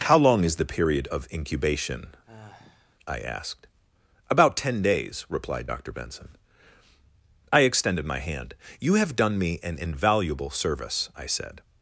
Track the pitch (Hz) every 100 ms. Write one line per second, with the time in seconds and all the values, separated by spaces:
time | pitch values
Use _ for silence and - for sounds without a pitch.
0 | - 160 139 113 85 78 78 - 82 73
1 | 69 71 - 82 73 69 76 71 - 64
2 | - - _ 110 104 - - _ _ _
3 | - 64 60 52 - - - _ _ _
4 | _ _ _ 139 160 - 139 117 98 87
5 | 50 - - 78 - 64 60 60 - 60
6 | 60 - - - _ _ - _ _ _
7 | _ _ _ _ _ 147 131 - 104 90
8 | 73 67 76 73 62 - - - 156 208
9 | 196 117 107 101 87 85 87 82 82 71
10 | 107 107 87 69 69 - 82 69 58 -
11 | - - 67 - - - _ _